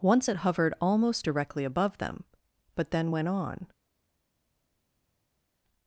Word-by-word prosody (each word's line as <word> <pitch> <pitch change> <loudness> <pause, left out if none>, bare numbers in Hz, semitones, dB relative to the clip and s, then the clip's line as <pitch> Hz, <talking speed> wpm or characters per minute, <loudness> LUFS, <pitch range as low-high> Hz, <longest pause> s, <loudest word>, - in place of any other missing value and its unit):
Once 240 +7 +5
it 215 - +1
hovered 170 -3 +2
almost 215 +6 +2
directly 145 -2 -2
above 180 +10 0
them, - - -6 0.5
but - - -3
then 165 -1 0
went 160 +1 0
on. 190 0 -4
180 Hz, 115 wpm, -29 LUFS, 160-200 Hz, 0.5 s, Once